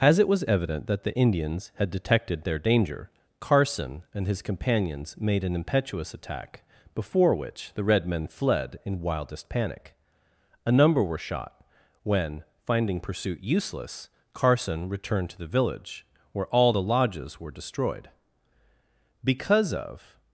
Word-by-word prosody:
As 145 +5 +8
it 210 - +6
was 195 -1 +3
evident 85 -8 0
that 100 -1 -1
the - - -3
Indians 90 -8 +1
had 100 -4 -1
detected 95 -3 +1
their 80 -3 -1
danger, 110 +5 +1 0.3
Carson 140 - +2
and 100 -2 -3
his 100 0 -2
companions 95 - -2
made 105 -3 +1
an 90 -1 -1
impetuous 85 - -2
attack - - -11 0.3
before 175 - +4
which - - -9
the 105 - -3
red 100 -4 +4
men 80 -3 -3
fled - - -1
in 95 -3 -5
wildest 80 -5 -5
panic. - - -4 0.7
A 115 - +2
number 145 +2 +7
were 80 -5 -3
shot, - - -8 0.4
when, 85 -7 -1 0.2
finding 115 -7 +1
pursuit 95 0 -6
useless, 170 - -3 0.2
Carson 125 -10 +2
returned 100 -2 -3
to - - -19
the 85 - -9
village 125 +7 -2 0.3
where 95 -2 -3
all 120 -1 +6
the 100 -4 +1
lodges 115 - 0
were - - -10
destroyed. - - -5 1.1
Because 195 +10 +3
of - - -9
100 Hz, 145 wpm, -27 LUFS, 85-125 Hz, 1.1 s, As